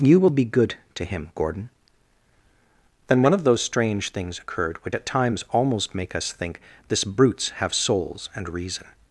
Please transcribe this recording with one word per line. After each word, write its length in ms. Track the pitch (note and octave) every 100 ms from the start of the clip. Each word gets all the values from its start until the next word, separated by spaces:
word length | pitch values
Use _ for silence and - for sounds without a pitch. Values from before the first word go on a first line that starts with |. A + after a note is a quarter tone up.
You 160 | C#3 F3+
will 120 | F#3
be 140 | C#3
good 300 | A#2+ B2 A2 - _
to 100 | -
him, 240 | F2+ F2+ D2+
Gordon?" 340 | - D#2 D#2+ A2+ _ _ _ _ _ _ _ _ _ _ _ _ _ -
Then 140 | B2+
one 120 | C3
of 100 | F#3+
those 180 | C#3 A#2
strange 480 | - B2+ A2+ G2+ -
things 280 | G#2 F2+ F2
occurred 380 | - - E2 E2
which 140 | -
at 140 | A2+ -
times 360 | C3 B2 G#2 -
almost 440 | A#2 C3+ A2 -
make 200 | F#2+ F#2
us 180 | E2+ -
think 280 | - F2 E2 - - _
this 140 | A2
brutes 460 | G2+ G2 C3 - - -
have 160 | F#2
souls 560 | - - G2+ D2+ - -
and 140 | - F2
reason. 360 | E2+ F2+ F2 - _ _